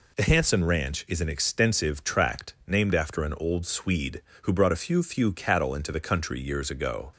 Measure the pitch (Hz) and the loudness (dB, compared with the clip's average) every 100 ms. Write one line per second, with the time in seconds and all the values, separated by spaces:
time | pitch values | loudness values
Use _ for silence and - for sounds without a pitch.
0 | _ - 110 160 160 104 85 85 67 71 | _ 0 4 4 4 2 2 2 0 -6
1 | - 82 80 73 - - 113 107 78 71 | -6 -4 -2 -2 -4 2 2 4 -2 -2
2 | - - 65 - - - - 98 104 85 | -2 2 0 -2 -14 -18 -2 0 2 2
3 | 76 - 76 69 82 87 87 - - 87 | 0 -4 -4 -2 -2 -2 -2 -4 -2 0
4 | 67 - _ - - 92 92 85 - 175 | -2 -8 _ -6 -2 4 4 4 0 0
5 | 170 - 113 90 - 90 67 71 - 76 | 0 0 0 0 0 2 2 -2 -4 -6
6 | - 87 - 62 67 69 69 67 67 53 | 0 -2 0 -6 -4 -4 -4 -4 -4 -4
7 | 58 | -10